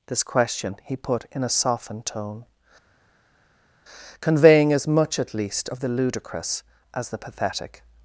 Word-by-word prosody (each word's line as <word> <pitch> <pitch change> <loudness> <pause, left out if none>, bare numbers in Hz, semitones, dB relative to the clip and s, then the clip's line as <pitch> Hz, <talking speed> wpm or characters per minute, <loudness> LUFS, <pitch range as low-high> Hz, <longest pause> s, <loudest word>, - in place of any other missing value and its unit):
This - - +1
question 110 -5 -1
he 135 - -7
put 125 -3 -4
in 135 - -5
a 125 - -3
softened 115 -2 0
tone, 105 +2 -7 1.7
conveying 155 -1 +7
as 140 +1 +1
much 155 -1 +2
at 125 - -5
least 105 -2 -3
of 125 - -9
the 130 - -4
ludicrous 125 0 -3 0.3
as - - -6
the - - -8
pathetic. - - -7
125 Hz, 140 wpm, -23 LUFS, 115-145 Hz, 1.7 s, conveying